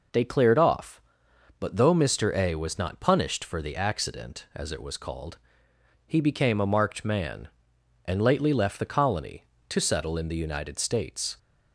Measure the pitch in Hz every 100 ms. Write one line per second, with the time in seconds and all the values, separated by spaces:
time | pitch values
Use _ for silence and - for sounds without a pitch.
0 | _ 120 120 - 117 117 160 - - -
1 | _ _ _ _ _ _ 92 95 139 175
2 | 139 - 107 92 92 80 78 - 87 -
3 | - 185 82 - - 85 73 - 101 107
4 | - 57 60 - - - 69 71 71 -
5 | - 64 80 - _ _ _ _ _ _
6 | _ 156 147 131 131 104 101 104 104 -
7 | 107 104 95 50 60 _ _ _ _ _
8 | - 95 117 147 147 135 101 - 107 -
9 | 139 87 69 - _ _ _ 190 - 80
10 | 80 82 82 82 78 73 76 - - 117
11 | 90 - - - _ _ _